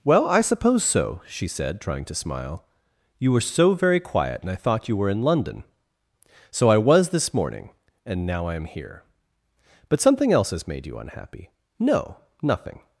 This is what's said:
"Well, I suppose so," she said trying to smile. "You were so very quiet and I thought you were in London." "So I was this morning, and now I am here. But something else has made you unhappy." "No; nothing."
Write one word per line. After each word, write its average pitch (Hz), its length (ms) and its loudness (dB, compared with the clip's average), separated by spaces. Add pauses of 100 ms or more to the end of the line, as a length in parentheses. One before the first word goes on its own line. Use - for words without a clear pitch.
"Well, 175 240 4
I 208 140 2
suppose 233 420 2
so," 76 440 0
she - 200 -8
said 76 320 -6
trying 71 260 -6
to 78 100 -12
smile. 67 500 -8 (540)
"You 127 120 2
were 120 160 2
so 185 280 4
very 180 240 2
quiet 67 420 -4
and 90 80 -8
I 92 60 -4
thought 113 340 -2
you 110 80 0
were 98 140 0
in 104 100 -2
London." 123 420 -2 (880)
"So 120 200 2
I 107 80 8
was 156 320 6
this - 240 -2
morning, 65 360 -4 (340)
and 90 220 -4
now 87 220 -2
I 82 80 -4
am 80 100 -8
here. - 380 -14 (880)
But 151 120 0
something 269 320 4
else 110 160 4
has 82 180 -6
made 69 200 -8
you 60 100 -10
unhappy." - 540 -16 (280)
"No; - 380 0 (240)
nothing." - 400 -4 (180)